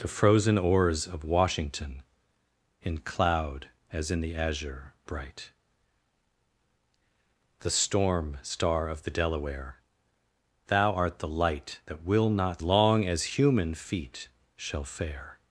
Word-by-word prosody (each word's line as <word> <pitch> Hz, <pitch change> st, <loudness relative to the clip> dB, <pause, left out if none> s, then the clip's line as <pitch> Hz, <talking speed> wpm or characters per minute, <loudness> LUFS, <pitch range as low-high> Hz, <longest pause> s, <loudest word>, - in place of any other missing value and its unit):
The -, -, -4 dB
frozen 105 Hz, 0 st, +5 dB
oars 90 Hz, -4 st, +3 dB
of 90 Hz, -4 st, -11 dB
Washington, 80 Hz, -5 st, -1 dB, 0.8 s
In 80 Hz, -, -5 dB
cloud 80 Hz, -4 st, -1 dB, 0.2 s
as 80 Hz, -1 st, -4 dB
in 90 Hz, -3 st, -1 dB
the 80 Hz, +1 st, -5 dB
azure 75 Hz, -4 st, -5 dB
bright. -, -, -11 dB, 2.1 s
The -, -, -4 dB
storm 90 Hz, -8 st, +1 dB
star 80 Hz, +6 st, -1 dB
of 80 Hz, 0 st, -9 dB
the -, -, -6 dB
Delaware, 75 Hz, -5 st, -3 dB, 0.9 s
Thou 100 Hz, +1 st, +4 dB
art 90 Hz, -1 st, -1 dB
the -, -, -6 dB
Light 80 Hz, -1 st, -2 dB
that 80 Hz, +2 st, -12 dB
will 110 Hz, +4 st, +3 dB
not 95 Hz, -5 st, -1 dB
long 105 Hz, +5 st, +5 dB
as 85 Hz, -4 st, -2 dB
human 125 Hz, -12 st, +3 dB
feet 80 Hz, -4 st, -8 dB, 0.3 s
shall 70 Hz, -, -6 dB
fare! 75 Hz, -3 st, -9 dB
85 Hz, 120 wpm, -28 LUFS, 75-95 Hz, 2.1 s, frozen